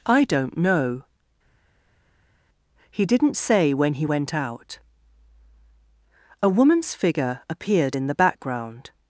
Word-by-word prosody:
'I 260 +5 +5
don't 135 - -2
know. 145 -8 0 1.9
He 205 - -2
didn't 250 +7 +2
say 180 - +2
when 145 +1 0
he 155 +3 -3
went 145 0 -2
out.' 135 -7 -7 1.6
A 200 - +4
woman's 300 - +3
figure 140 -8 -2
appeared 160 -5 -1
in 135 0 -3
the 145 - -5
background. 125 -9 -2
155 Hz, 110 wpm, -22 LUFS, 135-200 Hz, 1.9 s, I